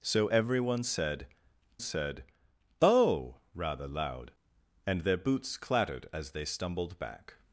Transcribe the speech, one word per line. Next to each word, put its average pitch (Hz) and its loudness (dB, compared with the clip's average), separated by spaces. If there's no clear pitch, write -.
So 107 2
everyone 120 2
said 76 -2
said, 71 -4
"Oh!" 151 4
rather 73 -4
loud, 69 -4
and 92 0
their 92 4
boots 131 -2
clattered 85 -2
as 78 -8
they 76 -6
stumbled 87 -4
back. - -12